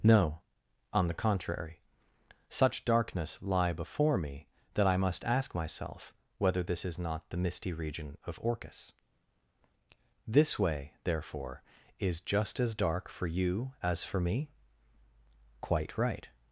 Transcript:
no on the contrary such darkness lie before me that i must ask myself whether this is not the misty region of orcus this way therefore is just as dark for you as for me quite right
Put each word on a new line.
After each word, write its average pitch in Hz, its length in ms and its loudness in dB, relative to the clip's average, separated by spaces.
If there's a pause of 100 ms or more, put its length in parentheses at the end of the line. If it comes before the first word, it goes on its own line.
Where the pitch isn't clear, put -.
no 98 380 6 (500)
on 92 160 2
the 85 60 0
contrary 87 680 -2 (680)
such - 320 2
darkness 113 580 0
lie 92 300 2
before 120 460 0
me 71 300 -6 (260)
that 101 120 4
i 92 120 4
must 95 260 0
ask 127 320 -2
myself 82 580 -4 (260)
whether 92 240 2
this 87 200 -2
is 87 140 -4
not 82 320 -4
the 90 80 -4
misty 87 340 -2
region 76 540 -6
of 82 160 -8
orcus - 520 -6 (1300)
this 131 320 4
way 76 360 0 (100)
therefore 73 580 -4 (380)
is 90 200 0
just - 400 0
as 117 140 0
dark 90 340 0
for - 200 -4
you 92 460 0 (100)
as 87 200 0
for - 160 -2
me 98 300 0 (1120)
quite 80 360 -2
right 113 320 -2 (220)